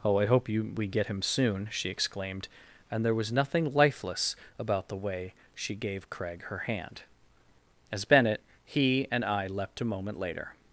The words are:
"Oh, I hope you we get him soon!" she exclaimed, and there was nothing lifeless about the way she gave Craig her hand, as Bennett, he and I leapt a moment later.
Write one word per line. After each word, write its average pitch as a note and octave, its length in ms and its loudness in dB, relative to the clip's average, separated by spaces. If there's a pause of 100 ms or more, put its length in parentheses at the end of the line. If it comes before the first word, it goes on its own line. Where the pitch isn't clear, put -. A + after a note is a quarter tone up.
"Oh, G2+ 160 4
I G#2 60 4
hope B2 240 4
you A2 260 -2
we G#2+ 120 -2
get G2+ 200 0
him G2 160 -4
soon!" G#2 500 0
she - 180 -4
exclaimed, F#2+ 580 -6 (440)
and A2+ 140 0
there A2+ 100 4
was A2 160 -2
nothing C#3 420 0
lifeless C#3 640 2 (220)
about G#2 300 0
the G#2+ 80 -6
way F#2+ 380 -6 (220)
she - 200 -6
gave G2+ 340 -6
Craig F2 360 -8
her F#2+ 140 -6
hand, G#2+ 420 -6 (880)
as G2+ 140 -6
Bennett, A#2+ 360 6 (240)
he C3+ 460 2
and A#2 140 0
I G2+ 220 0
leapt G2 340 -6
a B2 40 0
moment G#2 340 -4
later. E2 300 -6 (240)